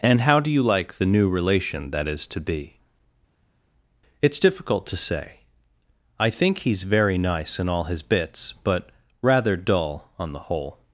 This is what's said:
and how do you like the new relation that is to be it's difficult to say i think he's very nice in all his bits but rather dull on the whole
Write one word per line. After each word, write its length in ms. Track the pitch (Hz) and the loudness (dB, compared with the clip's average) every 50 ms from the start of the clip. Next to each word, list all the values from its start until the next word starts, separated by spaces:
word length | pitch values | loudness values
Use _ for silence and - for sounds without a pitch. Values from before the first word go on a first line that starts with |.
and 200 | - 123 123 120 | 4 4 4 4
how 180 | 120 147 147 151 | 4 4 4 4
do 120 | 147 151 | 2 2
you 120 | 151 139 123 | 0 2 2
like 320 | 113 101 95 87 - - | 2 2 0 -2 -4 -4
the 100 | - 95 | -2 0
new 240 | 95 98 104 101 95 | 2 4 4 4 4
relation 600 | 90 90 87 92 98 95 90 - - 71 71 69 | 2 0 2 2 0 0 0 -4 -8 -8 -8 -6
that 160 | 73 76 76 | -6 -4 -4
is 180 | 76 76 78 - | -4 -4 -6 -6
to 140 | - - - | -6 -6 -6
be 400 | 78 - 82 76 71 - _ _ _ _ _ _ _ _ _ _ _ _ _ _ _ _ _ _ _ _ _ _ _ _ _ _ _ _ _ _ | -4 -4 -6 -6 -8 -12 _ _ _ _ _ _ _ _ _ _ _ _ _ _ _ _ _ _ _ _ _ _ _ _ _ _ _ _ _ _
it's 200 | - 143 - - | 0 0 2 4
difficult 440 | 208 185 190 - - - 113 95 - - | 4 4 4 2 -4 -2 -2 -2 -2 -6
to 80 | - | -6
say 460 | 90 - - - 76 - - - _ _ _ _ _ _ _ _ _ _ _ _ _ _ _ _ - | -4 -4 -2 -4 -4 -6 -10 -18 _ _ _ _ _ _ _ _ _ _ _ _ _ _ _ _ -2
i 100 | 110 117 | -2 -2
think 320 | - - 175 190 190 - | 2 2 0 0 0 0
he's 220 | - 127 107 92 | -2 -2 -2 -2
very 360 | 92 95 104 107 107 101 92 90 | 0 0 2 2 4 2 2 0
nice 420 | 90 90 87 80 78 - - - | 0 0 -2 -2 -4 -6 -4 -4
in 80 | 90 90 | -2 -2
all 160 | 87 87 85 | -2 -2 -2
his 180 | 82 87 80 | -4 -6 -6
bits 500 | - - 113 92 82 - - - - - - - _ | 0 0 0 0 0 -4 -6 -8 -8 -8 -10 -6 _
but 260 | 104 92 85 - - _ _ _ _ _ _ | -2 -2 -2 -4 -10 _ _ _ _ _ _
rather 340 | - 127 131 131 113 110 98 | 2 2 2 4 2 0 -2
dull 540 | 87 92 110 101 90 82 76 73 73 - _ _ - | 0 0 0 0 0 0 -2 -6 -10 -14 _ _ -10
on 140 | 87 80 | -8 -8
the 160 | 71 69 - - | -8 -12 -6 -6
whole 320 | 87 78 69 69 - _ _ _ | -6 -6 -6 -8 -14 _ _ _